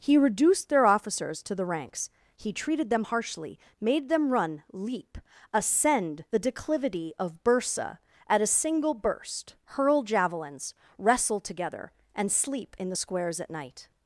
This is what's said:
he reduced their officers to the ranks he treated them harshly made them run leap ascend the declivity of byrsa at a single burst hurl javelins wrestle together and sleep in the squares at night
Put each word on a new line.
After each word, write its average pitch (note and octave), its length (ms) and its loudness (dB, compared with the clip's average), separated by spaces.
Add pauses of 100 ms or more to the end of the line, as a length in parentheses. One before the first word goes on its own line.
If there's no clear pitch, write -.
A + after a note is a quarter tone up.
he C#4+ 140 6
reduced C#4 520 4
their C4+ 180 6
officers G3 560 0
to - 100 -6
the F#3+ 100 -2
ranks D#3+ 460 -6 (260)
he - 160 -6
treated D4 380 -2
them A3+ 140 2
harshly F#3+ 580 -6 (220)
made C4+ 260 0
them D4+ 240 2
run D#3+ 400 0
leap G#3 460 -8 (360)
ascend G3 800 0
the A3+ 80 0
declivity A#3 800 -2
of E3+ 240 -6
byrsa - 560 0 (300)
at G#3+ 120 4
a G#3+ 60 2
single D#4 480 0
burst - 720 -6
hurl C#4 380 2
javelins E3+ 720 -2 (240)
wrestle G#3 440 2
together E3+ 500 -8 (240)
and G3+ 160 0
sleep - 480 -2
in F#3 120 -4
the F#3 40 -4
squares F3 480 -4
at - 80 -10
night D3 400 -12 (160)